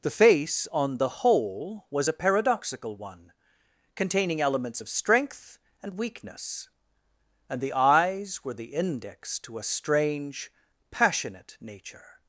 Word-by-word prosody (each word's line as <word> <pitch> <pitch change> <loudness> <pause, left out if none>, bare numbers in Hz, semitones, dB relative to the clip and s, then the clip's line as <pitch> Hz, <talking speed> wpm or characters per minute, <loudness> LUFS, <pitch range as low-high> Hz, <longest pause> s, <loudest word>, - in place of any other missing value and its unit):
The - - -3
face, 165 -9 +5
on 140 -4 -1
the 130 -1 -2
whole, 205 - +1
was 145 +2 0
a 160 - +2
paradoxical 195 - 0
one, 95 -4 -16 0.6
containing 190 -4 0
elements 130 -4 -1
of - - -13
strength 245 +6 +1 0.3
and 200 -1 -10
weakness, 235 - -7 0.8
and 130 - -6
the 135 0 -4
eyes 175 +9 +3
were 130 -2 -7
the 115 0 -13
index 170 -9 -4
to - - -12
a - - -12
strange 150 -2 -1 0.4
passionate - - 0
nature. 105 -4 -17
150 Hz, 125 wpm, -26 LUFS, 130-195 Hz, 0.8 s, face